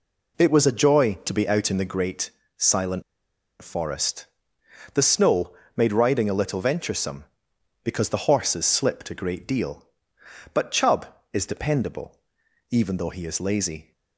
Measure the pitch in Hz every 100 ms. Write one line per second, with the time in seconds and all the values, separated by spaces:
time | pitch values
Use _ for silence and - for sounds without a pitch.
0 | _ _ _ - 165 147 139 113 143 147
1 | 120 92 - 95 104 107 - 95 95 92
2 | 92 - - _ _ _ - 101 92 92
3 | - _ _ _ _ _ - 90 80 69
4 | - - - _ _ _ _ - - -
5 | 135 - 196 92 87 - _ - 117 104
6 | 120 131 107 98 98 95 107 165 - 98
7 | - 69 - _ _ _ _ _ 113 -
8 | 110 104 - 139 - 85 78 - 127 -
9 | - 85 92 90 - 131 78 73 _ _
10 | _ _ - - - - - - 262 110
11 | - _ _ 101 - - 147 147 90 -
12 | 67 _ _ _ _ _ _ 120 95 92
13 | 85 92 82 - 92 104 85 78 - _
14 | _